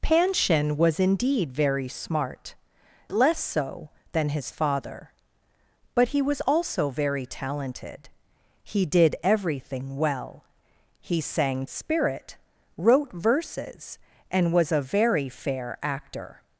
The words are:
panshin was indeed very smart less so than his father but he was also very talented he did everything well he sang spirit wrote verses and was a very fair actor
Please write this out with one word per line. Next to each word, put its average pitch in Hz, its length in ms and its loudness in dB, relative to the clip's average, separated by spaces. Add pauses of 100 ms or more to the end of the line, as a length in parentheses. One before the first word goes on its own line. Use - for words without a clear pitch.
panshin 175 720 2
was 165 220 2
indeed 190 540 2
very 139 340 0
smart - 680 -6 (560)
less 262 280 4
so - 500 -4 (220)
than 151 180 2
his 143 200 -4
father - 640 -2 (800)
but 247 160 4
he 285 120 2
was 277 200 0
also 277 480 0
very 139 360 -2
talented 135 840 -8 (560)
he 196 220 0
did 160 360 6
everything 139 760 -2
well 139 480 -4 (540)
he 170 200 -2
sang 135 500 -2
spirit - 680 -4 (400)
wrote 240 340 4
verses 180 840 -4 (320)
and 175 240 2
was 170 180 4
a 147 100 2
very 190 460 0
fair 127 540 -6
actor - 600 -8 (180)